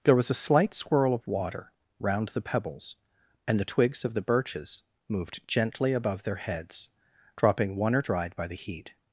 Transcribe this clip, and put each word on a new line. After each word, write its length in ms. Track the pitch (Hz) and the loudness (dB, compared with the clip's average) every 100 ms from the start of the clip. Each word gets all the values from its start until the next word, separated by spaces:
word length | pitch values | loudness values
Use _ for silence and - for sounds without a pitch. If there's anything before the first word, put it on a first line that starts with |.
There 120 | - | 8
was 140 | 127 120 | 6 6
a 60 | |
slight 380 | 127 - 151 202 | 2 4 4 4
swirl 400 | - - 147 131 | -2 0 2 4
of 140 | 120 - | 0 -2
water 440 | 98 92 90 87 _ _ _ | -4 -4 -8 -14 _ _ _
round 300 | 101 101 107 | -2 0 -2
the 120 | 120 | -4
pebbles, 540 | - 120 85 69 - - _ _ _ _ - | -2 -4 -4 -10 -12 -12 _ _ _ _ -2
and 120 | 110 | 0
the 60 | |
twigs 380 | 98 - 123 139 | 2 2 2 2
of 100 | 120 | -4
the 80 | 110 | -4
birches 640 | 92 120 - 80 71 - _ _ - | 0 0 0 -8 -6 -8 _ _ -6
moved 400 | 101 85 - - | -4 -4 -10 -2
gently 460 | 120 113 - 135 | 0 0 0 0
above 300 | 127 113 98 | 0 -2 -4
their 140 | - 95 | -6 -6
heads, 520 | - 85 82 - - _ _ _ _ | -6 -8 -6 -10 -10 _ _ _ _
dropping 400 | - 110 101 98 | 2 2 4 -2
one 180 | 98 107 | 0 0
or 80 | 127 | 0
dried 360 | - 90 87 - | 0 -2 -4 -6
by 100 | 85 | -8
the 80 | |
heat. 400 | 87 - 82 - _ _ | -8 -10 -10 -12 _ _